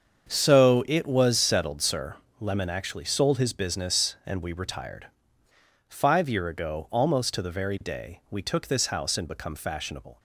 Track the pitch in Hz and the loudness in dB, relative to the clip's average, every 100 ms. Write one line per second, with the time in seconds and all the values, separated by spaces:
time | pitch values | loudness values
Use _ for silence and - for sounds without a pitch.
0 | _ _ - - - 135 131 123 - 160 | _ _ -6 -2 6 8 10 6 2 -2
1 | - 127 123 117 - 98 78 73 - 82 | 2 4 4 4 2 2 0 -2 -2 -2
2 | 69 - _ _ 104 98 90 90 - - | -8 -12 _ _ -4 -2 -2 -4 -8 -10
3 | 71 - 143 131 123 - 92 92 90 - | -6 2 2 4 0 0 -4 -2 -2 0
4 | - - - 95 87 85 92 - 62 - | 0 -4 -6 -4 -4 -6 -6 -6 -10 -14
5 | - _ _ _ _ _ _ _ _ - | -18 _ _ _ _ _ _ _ _ 0
6 | 143 170 151 104 87 80 80 78 - 117 | 4 4 2 0 -2 -4 -6 -6 -4 0
7 | 151 139 117 - 90 92 95 98 - 67 | 2 2 0 -4 -4 -4 -4 -4 -6 -8
8 | 57 - _ 101 - 170 - 131 - 87 | -10 -16 _ -8 -4 -4 -2 -2 0 -4
9 | 71 - 82 - 85 76 90 78 - 69 | -4 -4 -6 -8 -8 -6 -6 -6 -8 -10
10 | 64 60 | -14 -20